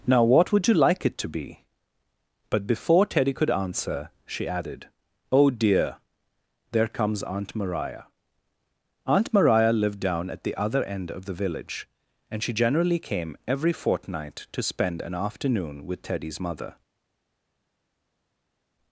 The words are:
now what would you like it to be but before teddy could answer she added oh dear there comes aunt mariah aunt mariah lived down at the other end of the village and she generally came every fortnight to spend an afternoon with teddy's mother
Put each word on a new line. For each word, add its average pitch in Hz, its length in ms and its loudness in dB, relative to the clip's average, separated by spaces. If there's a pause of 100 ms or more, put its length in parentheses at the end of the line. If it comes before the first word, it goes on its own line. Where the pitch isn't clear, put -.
now 127 160 6
what 131 280 6
would 202 160 2
you 226 60 4
like 165 320 4
it - 140 0
to - 80 -6
be 73 360 -8 (880)
but 104 160 0
before 165 400 4
teddy 139 280 0
could - 180 0
answer 87 580 -4 (160)
she - 220 -6
added 76 400 -6 (440)
oh 139 200 6
dear 98 460 2 (760)
there 110 160 2
comes 107 340 -2
aunt 98 340 -6
mariah 78 480 -4 (1040)
aunt 170 260 2
mariah 117 420 6
lived 104 260 0
down 90 320 -2
at 87 120 -10
the 107 120 -2
other 110 300 -2
end 95 260 -6
of 95 140 -10
the 95 120 -6
village 87 500 -6 (440)
and 110 100 -6
she 120 120 -4
generally 147 440 2
came 87 400 -6 (100)
every 143 260 0
fortnight 85 760 -4
to 120 120 -6
spend 87 380 -2
an 90 120 -6
afternoon 90 720 -4
with 87 160 -6
teddy's 80 400 -6
mother 82 360 -6 (2250)